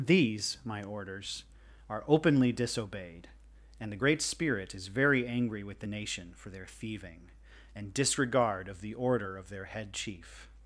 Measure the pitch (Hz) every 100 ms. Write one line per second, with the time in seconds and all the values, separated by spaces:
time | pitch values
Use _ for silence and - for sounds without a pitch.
0 | 143 185 120 107 - - 117 104 101 104
1 | 95 95 101 - - - - - - 110
2 | - 156 165 143 123 117 117 - 101 101
3 | 90 85 - - - - - - 113 101
4 | 135 160 - - 160 107 95 98 92 104
5 | 143 131 120 120 120 107 101 98 104 104
6 | 104 - 87 87 104 95 92 - 110 107
7 | 90 82 87 - - - - 104 101 98
8 | 139 - 127 127 117 95 92 92 104 113
9 | 127 123 101 95 95 101 95 110 101 -
10 | 113 90 - - - -